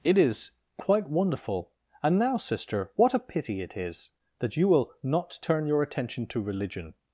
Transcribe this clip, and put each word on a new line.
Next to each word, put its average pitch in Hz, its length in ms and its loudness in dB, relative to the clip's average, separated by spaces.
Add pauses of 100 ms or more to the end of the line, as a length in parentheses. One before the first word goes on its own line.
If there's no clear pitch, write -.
It 190 140 4
is 139 340 2 (280)
quite 196 300 2
wonderful, 147 640 -2 (280)
and 165 160 4
now, 247 180 2
sister, 101 600 -4
what 247 180 4
a 202 60 0
pity - 420 -4
it 90 160 -8
is 87 320 -6 (300)
that 117 180 -4
you 180 100 2
will 160 240 4 (120)
not 156 380 -2
turn 156 240 0
your 147 160 2
attention 127 460 -4
to 120 120 -4
religion. 98 540 -6 (200)